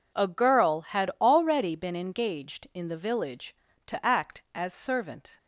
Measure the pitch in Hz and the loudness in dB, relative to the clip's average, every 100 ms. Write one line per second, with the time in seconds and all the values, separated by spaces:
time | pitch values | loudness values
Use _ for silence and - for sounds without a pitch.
0 | _ - 196 170 247 262 175 156 - 202 | _ -2 -2 2 4 6 4 2 -2 -2
1 | 190 - 226 311 320 302 196 160 180 175 | -2 2 6 6 4 0 0 -4 -6 -6
2 | 180 185 226 156 139 - - 180 170 165 | -6 -4 -4 -4 -10 -16 -14 -10 -8 -6
3 | 202 233 147 123 - _ _ _ - - | -4 -2 -4 -8 -16 _ _ _ -10 -4
4 | 220 233 151 - _ - 180 - - 254 | 0 0 -2 -16 _ -6 -6 -6 -4 -4
5 | 175 120 - _ | -4 -12 -16 _